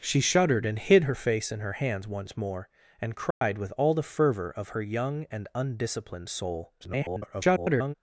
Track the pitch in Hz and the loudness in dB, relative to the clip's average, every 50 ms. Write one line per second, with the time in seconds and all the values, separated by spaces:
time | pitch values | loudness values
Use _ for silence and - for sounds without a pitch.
0 | - - - 143 - - - 180 185 160 131 107 - 107 107 110 - - 196 190 | -4 2 2 2 2 4 4 4 6 6 4 2 2 0 -2 -4 6 8 8 8
1 | 160 135 127 - - 123 113 110 - - 110 107 107 101 98 - 139 127 107 98 | 8 4 -2 0 0 0 0 0 -2 -4 -6 -6 -6 -6 -4 -4 -2 -2 -2 -4
2 | 95 104 101 101 98 - - 113 107 98 95 92 98 _ _ _ _ _ _ _ | -6 -6 -8 -8 -8 -8 -6 -6 -6 -4 -4 -6 -10 _ _ _ _ _ _ _
3 | - 113 110 - - - - _ 127 107 98 107 101 95 - - 139 156 160 160 | -8 -6 -6 -4 -4 -4 -2 _ 0 0 0 -2 -4 -6 -2 2 2 2 2 2
4 | 147 - - - 156 143 117 101 87 85 - - 101 - - 113 107 104 107 117 | -2 -4 2 4 4 4 4 2 -4 -6 -6 -8 -10 -6 -6 -6 -4 -2 -2 -2
5 | 123 139 147 151 156 - - 107 101 - _ 120 131 135 123 107 120 113 - 117 | -2 -2 -4 -6 -8 -8 -8 -8 -8 -6 _ -4 -4 -4 -2 -2 -4 -4 -4 -6
6 | 107 - - 90 87 - - - 98 90 85 82 85 - _ _ - 87 90 139 | -6 -8 -12 -10 -10 -8 -8 -6 -4 -4 -4 -6 -8 -12 _ _ -10 -6 -4 -2
7 | 139 - 90 90 - - - 98 - 185 180 180 - 185 151 120 131 143 147 _ | -2 -2 -4 -6 -8 -8 -8 2 4 4 4 4 2 2 2 2 0 -2 -4 _